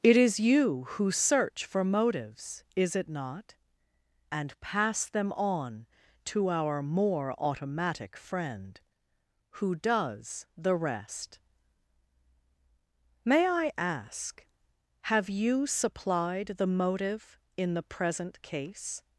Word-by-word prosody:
It 235 +2 +11
is 240 -4 +7
you 230 - +5
who 195 +7 0
search 270 +6 +4
for 190 0 -1
motives, 190 - 0
is 185 -1 +2
it 185 -3 -1
not, 150 +5 -9 0.8
and 150 -2 -5
pass 210 +1 +1
them 205 -2 -1
on 145 - -2 0.4
to 205 -3 +1
our 155 -4 0
more 150 -4 0
automatic 150 +4 -3
friend, 120 - -7 0.7
who 190 -3 -2
does 210 - -1
the 185 +2 +2
rest. 130 - -5 1.9
May 310 +8 +7
I 340 -5 +2
ask, 170 - -4 0.6
have 215 -3 +2
you 235 +7 +1
supplied 190 -6 0
the 195 - +1
motive 190 +3 -1 0.2
in 180 -2 0
the 170 - -2
present 175 +2 -4
case?" 155 +4 -7
185 Hz, 110 wpm, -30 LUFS, 150-210 Hz, 1.9 s, It